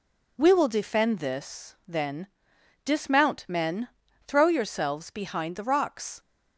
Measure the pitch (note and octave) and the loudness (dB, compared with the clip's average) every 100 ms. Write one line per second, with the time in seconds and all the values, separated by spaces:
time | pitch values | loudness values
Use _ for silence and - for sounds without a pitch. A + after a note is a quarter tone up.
0 | _ _ _ - D#4+ F#4 C#4+ G#3+ - A3 | _ _ _ 4 6 6 4 0 0 0
1 | A3+ G3+ C#3+ C3 - - - _ - D#3+ | 0 0 -2 -4 -8 -16 -16 _ -6 -4
2 | C#3+ D3 F#3 _ _ _ _ _ - D4 | -4 -6 -10 _ _ _ _ _ -2 -2
3 | - C4+ D4 - - F3 D#3+ F#3 A#3+ _ | 2 2 4 0 -4 -2 -2 -4 -8 _
4 | _ _ - C#4+ E4 E4 G#3 - D3 D3 | _ _ 0 4 4 2 -2 -2 -2 -4
5 | E3 A3 G3 F3+ D#3+ F3 G#3+ C#4+ B3+ - | -8 -10 -6 -4 -6 -6 -2 -2 -2 -8
6 | - - _ _ _ | -12 -14 _ _ _